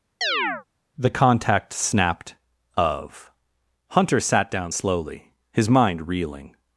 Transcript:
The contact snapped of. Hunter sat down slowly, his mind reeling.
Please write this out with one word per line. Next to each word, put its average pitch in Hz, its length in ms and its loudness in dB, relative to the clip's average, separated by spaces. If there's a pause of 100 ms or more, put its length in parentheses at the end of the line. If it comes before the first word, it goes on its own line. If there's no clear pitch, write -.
(960)
The 123 120 0
contact 117 640 2
snapped - 640 -2 (420)
of. 76 520 -2 (600)
Hunter 160 320 2
sat 101 280 0
down 90 220 -6
slowly, 85 640 -4 (200)
his 113 160 0
mind 101 400 2
reeling. 78 480 -6 (220)